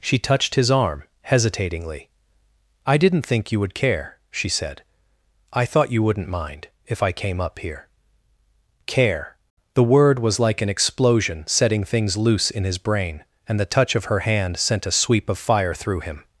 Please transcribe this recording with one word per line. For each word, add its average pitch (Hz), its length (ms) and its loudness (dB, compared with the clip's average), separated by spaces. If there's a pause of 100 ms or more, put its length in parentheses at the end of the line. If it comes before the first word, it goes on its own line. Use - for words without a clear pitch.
She - 160 -2
touched - 380 0
his 123 160 2
arm 95 320 0 (180)
hesitatingly. 87 880 -2 (800)
"I 139 100 4
didn't 175 280 2
think 113 260 -2
you 110 80 0
would 101 160 -2
care," 104 420 -2 (140)
she - 180 -4
said. 71 320 -6 (720)
"I 123 120 0
thought 147 260 2
you 113 100 2
wouldn't 98 380 -2
mind, 73 280 -10 (200)
if - 160 -4
I 95 80 2
came 92 280 -4
up 90 200 -6
here." 76 280 -12 (1000)
Care! 95 500 0 (380)
The 127 80 6
word 139 340 6
was 113 220 0
like 110 220 0
an 104 80 -2
explosion 104 760 0
setting 107 380 0
things 104 340 -2
loose 110 320 2
in 101 140 -4
his 95 160 -4
brain, 95 440 -4 (240)
and 107 120 -2
the 101 140 -2
touch 131 220 2
of 113 100 0
her 104 140 0
hand 98 380 0
sent - 300 -2
a 92 40 -2
sweep - 380 2
of 98 80 -2
fire 95 380 0
through 95 240 -4
him. 78 260 -10 (140)